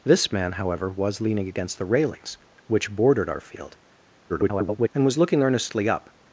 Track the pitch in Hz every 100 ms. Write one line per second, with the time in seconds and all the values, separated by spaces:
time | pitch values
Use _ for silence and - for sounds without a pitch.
0 | 127 165 - 101 90 90 95 85 95 95
1 | 98 98 110 107 95 92 92 - 92 123
2 | 151 - - - - - - 107 - 101
3 | 123 127 85 71 - - 71 - _ _
4 | _ _ _ 82 98 101 95 104 117 143
5 | 135 139 175 151 135 123 - 113 104 92
6 | - _ _